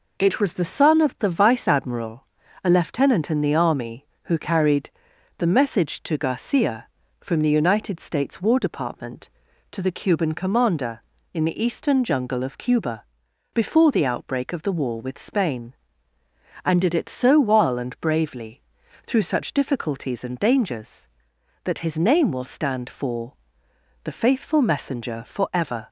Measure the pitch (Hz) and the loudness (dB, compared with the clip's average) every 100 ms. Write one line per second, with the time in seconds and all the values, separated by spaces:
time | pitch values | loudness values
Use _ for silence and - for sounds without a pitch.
0 | _ _ - - 196 - 175 - 294 320 | _ _ 0 2 -2 -2 -6 4 6 6
1 | 302 - 196 170 208 247 - 143 127 120 | 2 0 -2 4 4 4 2 0 0 -4
2 | 113 113 _ _ _ - 185 175 170 - | -6 -10 _ _ _ -4 2 4 2 2
3 | 277 214 - 151 147 151 170 143 117 117 | 2 2 0 0 2 4 2 2 -4 -10
4 | _ _ - 165 - 165 151 143 - _ | _ _ -4 -4 0 2 2 2 -2 _
5 | _ _ _ _ 170 208 285 196 156 - | _ _ _ _ 2 2 2 0 -2 -4
6 | - 151 135 123 - 269 160 110 - _ | -6 -4 -2 -4 -2 0 0 -4 -16 _
7 | _ _ - 160 151 151 160 208 - 180 | _ _ -4 0 2 2 2 0 -2 -10
8 | - 147 139 - 202 247 196 - 123 - | -4 -4 -4 -2 0 0 -2 -4 -8 -8
9 | 120 135 - _ _ _ _ - 185 - | -12 -12 -20 _ _ _ _ -6 -4 -4
10 | 202 160 160 156 185 220 240 165 120 113 | 0 0 0 -2 -2 0 2 0 -4 -8
11 | _ _ _ 165 156 - 233 - - 269 | _ _ _ -2 -2 -2 -4 -2 0 0
12 | 240 135 127 127 131 - - 247 147 110 | 2 -2 -2 -4 -4 -6 0 0 0 -8
13 | _ _ _ _ _ - 214 320 320 196 | _ _ _ _ _ -4 0 4 4 4
14 | 135 123 - 127 127 160 202 170 131 113 | 0 -2 -4 -4 -4 -4 -4 -2 -2 -4
15 | 127 - - 208 180 127 120 - _ _ | -8 -10 -6 -2 -2 -2 -10 -18 _ _
16 | _ _ _ _ _ - - 175 175 170 | _ _ _ _ _ -6 0 2 2 0
17 | - - 247 302 214 214 151 123 123 - | -4 0 4 4 4 4 2 0 -4 -4
18 | 160 156 160 123 110 117 _ _ _ - | 0 0 -2 -6 -12 -14 _ _ _ -20
19 | - 226 190 185 - - 269 285 - 135 | -2 0 2 -2 -2 -2 0 -2 -2 -6
20 | 135 123 120 123 208 269 220 113 107 - | -6 -6 -6 -2 2 2 0 -6 -10 -20
21 | _ _ _ _ _ _ - - 170 156 | _ _ _ _ _ _ -6 -4 -4 0
22 | 180 330 254 127 127 - 143 131 123 - | 2 2 2 -2 -8 -4 -4 -4 -8 -6
23 | 135 117 117 _ _ _ _ _ _ _ | -4 -4 -8 _ _ _ _ _ _ _
24 | - - 240 262 - 311 226 143 - 123 | -12 0 0 0 0 0 2 0 -2 -8
25 | 117 113 117 - 202 180 160 117 - | -6 -8 -8 -4 -2 -2 -2 -6 -8